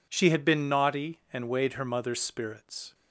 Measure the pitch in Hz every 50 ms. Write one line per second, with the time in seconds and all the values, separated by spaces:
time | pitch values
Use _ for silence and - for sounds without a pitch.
0 | _ _ - - 196 170 160 156 143 165 156 151 143 143 143 139 139 143 143 143
1 | 143 160 160 _ _ _ - 127 120 117 127 127 135 131 127 131 135 123 120 123
2 | 120 123 120 - - - _ 131 113 107 110 104 _ _ - - - - _ _
3 | _ _